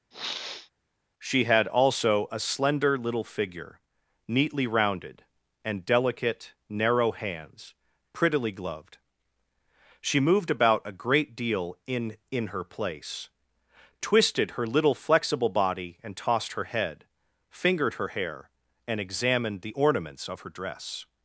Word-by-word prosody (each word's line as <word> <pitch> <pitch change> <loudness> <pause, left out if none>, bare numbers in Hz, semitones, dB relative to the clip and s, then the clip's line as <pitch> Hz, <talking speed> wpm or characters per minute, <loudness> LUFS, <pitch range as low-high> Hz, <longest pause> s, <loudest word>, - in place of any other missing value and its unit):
She 130 -2 +2
had 110 -2 +6
also 125 -5 +3
a 110 - -5
slender 140 +2 +2
little 120 -2 -3
figure, 90 -6 -6 0.5
neatly 135 +2 +2
rounded, 105 -5 0 0.4
and 100 -5 -4
delicate, 120 +1 +1 0.2
narrow 115 +2 +2
hands, 85 - -9 0.4
prettily 150 -10 +1
gloved. 85 -5 -10 1.0
She 140 - +2
moved 170 +5 +3
about 115 -7 +5
a 100 - -9
great 130 +7 +1
deal 110 -7 -3
in 115 -4 -4
in 120 -5 -2
her - - -6
place, - - -7 0.7
twisted 220 +1 +4
her 120 - -3
little 150 +7 +4
flexible 150 -6 +2
body 90 -4 -1
and - - -11
tossed - - 0
her - - -4
head, - - -4 0.4
fingered 180 -4 +1
her - - -4
hair - - -6 0.4
and 115 -3 -2
examined 110 +1 0
the 110 - -8
ornaments 95 - 0
of - - -9
her - - -12
dress. - - -8
115 Hz, 125 wpm, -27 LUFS, 105-135 Hz, 1.0 s, had